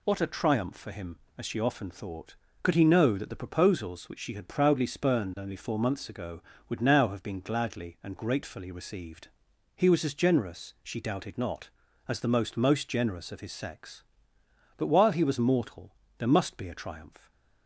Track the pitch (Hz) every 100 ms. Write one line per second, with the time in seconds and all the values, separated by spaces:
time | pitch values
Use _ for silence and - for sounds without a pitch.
0 | - 202 160 - 160 131 90 - - 92
1 | 90 87 _ - - 110 117 - 95 -
2 | 101 82 - - _ _ - 170 160 175
3 | 143 98 104 - - - 190 170 95 87
4 | - - - 104 98 - 147 135 123 -
5 | 139 120 98 92 98 98 - 110 120 143
6 | - 101 85 85 - - _ 101 123 147
7 | 113 98 104 95 90 117 117 - 87 -
8 | 98 92 110 139 - - 92 90 - 98
9 | 82 80 - _ _ _ _ - 185 170
10 | 160 143 175 160 95 90 - _ - 120
11 | 110 98 101 107 120 80 - _ _ _
12 | - 117 120 120 107 - 131 147 - 120
13 | 120 90 - - 98 - 95 78 - -
14 | _ _ _ _ _ _ _ _ 156 160
15 | 220 170 143 127 120 131 110 - 90 _
16 | _ _ 117 165 - - 92 - 95 80
17 | 78 - _ _ _ _